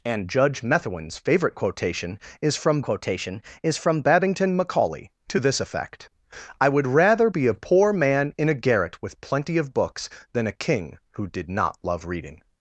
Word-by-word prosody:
And 110 Hz, -6 st, -3 dB
Judge 135 Hz, +4 st, +2 dB
Methuen's 85 Hz, -8 st, -1 dB
favorite -, -, +2 dB
quotation 90 Hz, +4 st, -4 dB, 0.2 s
is 150 Hz, -1 st, +1 dB
from 155 Hz, -3 st, +1 dB
quotation 95 Hz, -5 st, -4 dB, 0.2 s
is 160 Hz, -2 st, +1 dB
from 160 Hz, -3 st, +1 dB
Babington 190 Hz, +4 st, +3 dB
Macaulay 185 Hz, 0 st, -1 dB, 0.2 s
to -, -, 0 dB
this 135 Hz, -1 st, +2 dB
effect: -, -, -8 dB, 0.5 s
"I 135 Hz, -, +7 dB
would 140 Hz, -1 st, +2 dB
rather 210 Hz, -, +6 dB
be 160 Hz, -, 0 dB
a 115 Hz, -, +3 dB
poor 200 Hz, +3 st, +4 dB
man 140 Hz, -4 st, +2 dB
in 155 Hz, 0 st, +1 dB
a 155 Hz, -, +3 dB
garret 125 Hz, -, 0 dB
with -, -, -11 dB
plenty 145 Hz, +5 st, -3 dB
of 145 Hz, -5 st, -1 dB
books -, -, -2 dB, 0.2 s
than -, -, -1 dB
a -, -, -3 dB
king -, -, -3 dB
who 105 Hz, -, -7 dB
did 90 Hz, +1 st, -9 dB
not 105 Hz, +3 st, -2 dB
love 85 Hz, -2 st, -4 dB
reading." 85 Hz, -1 st, -9 dB
140 Hz, 175 wpm, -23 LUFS, 105-165 Hz, 0.5 s, I